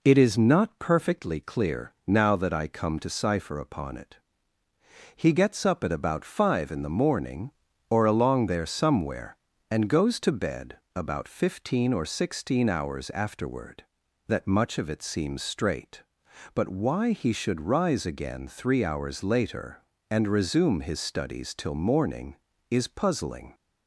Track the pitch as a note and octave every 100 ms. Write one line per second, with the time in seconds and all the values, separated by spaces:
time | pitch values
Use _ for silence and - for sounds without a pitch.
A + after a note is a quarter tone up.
0 | C#3 C3+ B2+ G#2+ A2+ D#3+ A3 _ - E3+
1 | - F3+ F#2 D#2 - - F#2 B1 A#1+ _
2 | - G#2+ G#2+ G2 F2+ D#2+ D#2 - E2+ D#2+
3 | D#2+ - A2 G#2 - D2 C#2 - C#2+ B1
4 | - - _ _ _ _ _ _ _ -
5 | - - D#3+ D3 - - G3 E3+ F2+ D#2+
6 | E2 D#2 - - G3+ A#2 C#2+ D2+ D2 F2
7 | D3+ A#2 B1 C2+ A#2+ _ _ _ _ A2+
8 | A2 A2 B2 C3+ G#2 F2 D#2+ - D#3 B2+
9 | D2 B1 A#1 - _ _ _ A2 G#2 D3+
10 | A3 A#3 - B2+ D#2+ B1+ B1+ - _ F#2
11 | D#2 D2 - - F3+ - - B2+ B2 A2
12 | - - F3 - - B2+ B2 E2+ C#2+ C2+
13 | C#2+ - G#2+ - C2+ B1 A#1 - _ _
14 | _ _ - G#2+ - G2 A#2 - D#2+ D2
15 | - - D2 C#2 - - G#2+ C#2 - -
16 | _ _ _ - - - - F#2+ A2+ F3
17 | A#3+ G#3 C3 G#2+ - E2 D#2 D3 F3+ B2+
18 | F#2 D2 C#2+ C2 C2+ - B2 C3 F2+ D2
19 | C#2+ C#2 F#2+ A#2+ G#2+ - B1 - _ _
20 | _ A2 G#2+ G#2 F2+ D#3 F3 F2 C#2+ D#2
21 | - - C2+ B1+ B1+ - - D2 F#2+ D3
22 | A#2+ B1 C2 - _ _ _ B2 A#2+ -
23 | G3+ D3+ C#2+ B1 A#1+ _ _ _